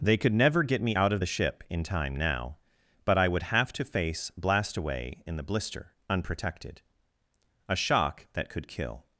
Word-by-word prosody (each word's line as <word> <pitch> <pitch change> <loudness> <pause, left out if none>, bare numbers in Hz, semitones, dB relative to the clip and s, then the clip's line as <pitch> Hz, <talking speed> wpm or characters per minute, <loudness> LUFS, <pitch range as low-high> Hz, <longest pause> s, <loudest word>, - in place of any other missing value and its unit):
They 110 +1 +6
could 130 -3 +3
never 150 +9 +6
get 135 -5 +1
me 115 -3 +1
out 100 +2 +4
of 105 - 0
the 90 - -1
ship - - -1
in 85 -1 -3
time 80 -6 -3
now 75 -1 -2 0.5
but 100 - +5
I 95 -1 +6
would 90 -1 -1
have 115 +7 +3
to 140 - -3
face 80 -8 -3
blast 100 +1 +1
away 65 -6 -5
in 85 - -5
the 75 - -7
blister, 105 +8 -5 0.2
unprotected. 95 -3 -4 0.9
A - - +1
shock - - +2
that - - -4
could - - -7
kill... - - -8
95 Hz, 190 wpm, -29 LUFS, 80-110 Hz, 0.9 s, They